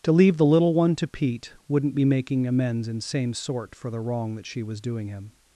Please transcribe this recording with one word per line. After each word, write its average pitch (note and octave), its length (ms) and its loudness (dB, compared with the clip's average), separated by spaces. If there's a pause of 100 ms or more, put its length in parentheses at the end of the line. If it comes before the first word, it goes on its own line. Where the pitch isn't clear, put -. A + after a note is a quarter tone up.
To D#3+ 80 2
leave F3+ 260 6
the D#3 80 4
little E3 280 4
one E3+ 220 4
to D#3+ 120 -4
Pete A#2+ 460 -6 (140)
wouldn't C#3+ 260 0
be C#3 120 2
making C3 420 0
amends B2 400 0
in A2+ 140 -6
same B2 320 -4
sort A#2 420 -8
for B2 160 -10
the A2+ 80 -8
wrong A2+ 360 -4
that G#2+ 120 -14
she B2 160 -8
was G#2+ 180 -8
doing A2+ 280 -6
him. G2+ 220 -14 (240)